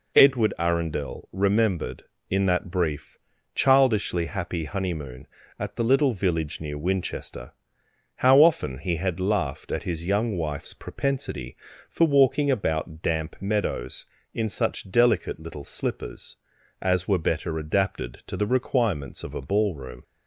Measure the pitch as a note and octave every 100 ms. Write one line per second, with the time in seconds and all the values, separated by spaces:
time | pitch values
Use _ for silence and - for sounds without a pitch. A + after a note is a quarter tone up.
0 | _ - C3+ B2+ A2 - E2+ E2+ E2 D2+
1 | C2+ - - F#2+ G2 G#2 A2 E2+ B1+ C2+
2 | _ _ _ F#2+ F#2+ F2+ E2+ F#2 E2 D2
3 | - _ _ _ _ - - C3+ C3+ G#2+
4 | - F2+ D#2 G2+ F2 F2 D2 G2 F#2+ D#2+
5 | C#2 B1+ C2+ _ - - G2+ - A#2 C#3
6 | C#3+ G2+ F#2+ E2 D2+ - D#2 D2 E2+ F#2+
7 | - C#2+ - - B1 _ _ _ _ _
8 | _ _ C3 C3+ E3 - C#2 C2 F2 D#2+
9 | F#2+ E2+ F#2+ G#2 D2 C#2 - D#2 - D#2+
10 | E2+ G2+ A#2 F#2 D#2 D2 - - - -
11 | C#3 C#3 - C#2 B1 - - - - -
12 | E3 C#3+ C3 - C#3+ A#2+ E2+ D#2 - D#2+
13 | F2 D#2+ D#2 - G2 G#2+ F2 C2+ B1 -
14 | - _ _ - A2 - A2+ - F#2+ A#2
15 | B2 G2+ - C#2+ D#2+ D2+ C#2 - B2+ -
16 | A#1+ A#1 - - _ _ _ _ F#2+ F#2
17 | - F#2 E2+ D#2+ E2+ D#2+ D#2 G2 F#2+ -
18 | B1 - - F#2+ G#2 B2+ - C3 A2+ D#2
19 | C#2 - D2+ C#2+ C2 G2+ G#2 D2+ C2 B1
20 | - _